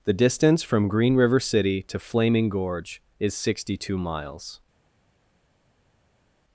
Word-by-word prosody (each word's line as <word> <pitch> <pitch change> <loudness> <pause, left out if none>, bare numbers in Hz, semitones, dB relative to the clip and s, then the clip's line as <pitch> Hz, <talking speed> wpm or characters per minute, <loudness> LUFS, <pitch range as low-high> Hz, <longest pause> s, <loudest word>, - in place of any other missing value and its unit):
The 105 - +2
distance 140 - +3
from 110 -7 +1
Green 115 +6 +2
River 130 +1 +5
City 95 -6 0
to 95 - -8
Flaming 115 -1 +1
Gorge 90 -4 -6 0.2
is 100 -1 -2
sixty 105 -1 -3
two 95 0 -6
miles. 80 -5 -9
105 Hz, 120 wpm, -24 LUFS, 95-120 Hz, 0.2 s, River